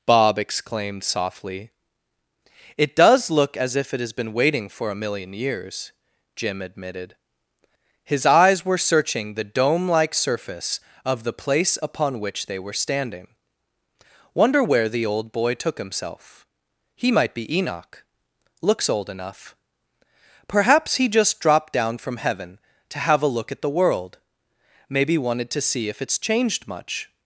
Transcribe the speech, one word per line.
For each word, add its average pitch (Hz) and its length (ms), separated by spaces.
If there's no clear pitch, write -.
Bob 110 340
exclaimed 101 640
softly. 95 680
"It 151 180
does 190 340
look 147 260
as 127 200
if 139 180
it 127 60
has 117 140
been 110 200
waiting 120 360
for 113 200
a 101 60
million 101 380
years," 104 580
Jim 98 260
admitted. 92 540
His 139 220
eyes 175 400
were 185 140
searching 113 560
the 107 80
dome 139 440
like 160 260
surface - 640
of 127 180
the 117 100
place - 500
upon 143 360
which 101 280
they 98 100
were 98 160
standing. 117 600
"Wonder 262 300
where 123 260
the 113 160
old 110 260
boy 120 220
took 151 240
himself. - 680
He 247 160
might 147 240
be 117 200
Enoch. 117 480
Looks 208 280
old 104 200
enough. 95 460
Perhaps 208 480
he 254 120
just 214 320
dropped 156 340
down 117 240
from 123 200
heaven 95 420
to 147 100
have 147 220
a 143 120
look 117 180
at - 100
the 151 80
world; 139 480
maybe 139 280
wanted 120 340
to 147 100
see 113 280
if - 120
it's - 160
changed 226 500
much." - 440